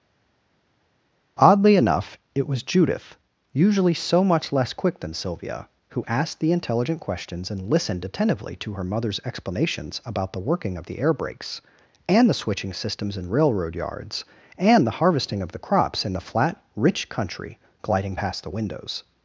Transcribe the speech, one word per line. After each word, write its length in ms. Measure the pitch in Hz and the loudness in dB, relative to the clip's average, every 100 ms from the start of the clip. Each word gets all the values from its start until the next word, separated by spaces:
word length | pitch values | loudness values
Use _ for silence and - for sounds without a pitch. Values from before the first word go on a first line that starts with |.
| 196 _ _ _ _ _ _ _ _ _ _ _ _ - | _ _ _ _ _ _ _ _ _ _ _ _ _ 6
Oddly 360 | 156 202 208 196 | 8 8 6 6
enough 420 | 107 78 - - _ | 6 2 -2 -14 _
it 140 | - 135 | -4 -2
was 160 | 131 | -4
Judith, 520 | - 185 160 - - - _ _ _ | 0 4 4 2 -8 -20 _ _ _
usually 400 | 131 196 202 185 | 2 4 4 2
so 300 | 165 - 175 | 0 2 4
much 280 | 190 165 - | 6 4 2
less 220 | 139 127 | 0 0
quick 240 | - 185 - | 0 -2 -2
than 140 | 82 | -10
Sylvia, 540 | 80 92 85 - 57 - _ _ | -6 -6 -6 -8 -10 -12 _ _
who 140 | - - | -6 -2
asked 320 | 117 156 - | -2 -2 -2
the 120 | 160 | 0
intelligent 480 | 175 - 117 123 160 | 0 0 -2 -2 -4
questions 520 | - 87 - 87 92 | -4 -6 -6 -8 -6
and 180 | 101 92 | -6 0
listened 340 | 165 - 90 | 0 2 -4
attentively 520 | 95 - 220 107 85 92 | -6 -2 -2 -2 -6 -8
to 180 | 110 | -8
her 80 | 101 | -6
mother's 380 | 90 110 113 98 | -4 -2 -2 -4
explanations 800 | 123 - - 92 160 - 76 - | -8 -8 -6 -2 -2 -4 -10 -10
about 280 | 120 101 95 | -6 -4 -4
the 80 | 92 | -6
working 360 | 104 175 107 87 | -4 -4 -4 -8
of 120 | - | -8
the 100 | 90 | -2
air 160 | 139 | 0
brakes, 480 | 143 73 - - - _ _ _ _ - | 0 -4 -8 -14 -14 _ _ _ _ 2
and 200 | 202 240 | 4 4
the 60 | |
switching 400 | 135 - 101 98 | 2 -2 -4 -4
systems 420 | - 107 - 104 98 | -6 -8 -4 -6 -6
in 140 | 90 | -2
railroad 460 | 120 156 104 82 85 | 2 2 2 -2 -4
yards, 480 | 76 - - - - - _ - | -6 -8 -12 -14 -14 -20 _ 0
and 260 | 190 233 | 4 6
the 140 | 113 - | 4 2
harvesting 440 | 170 151 - 104 | 2 2 -2 -4
of 100 | 90 | -6
the 80 | - | -8
crops 440 | - 196 82 - | 0 2 2 -2
in 100 | 101 | -4
the 60 | 90 | -4
flat, 400 | - 110 143 - _ | -2 0 0 -2 _
rich 340 | - 135 185 - | 2 2 2 -6
country 520 | - 95 - - - _ _ | -4 -6 -6 -12 -14 _ _
gliding 320 | - 95 98 | 0 0 0
past 300 | 95 101 - | -4 -4 -4
the 60 | - | -8
windows. 540 | 98 104 - - - _ _ | -6 -6 -6 -10 -12 _ _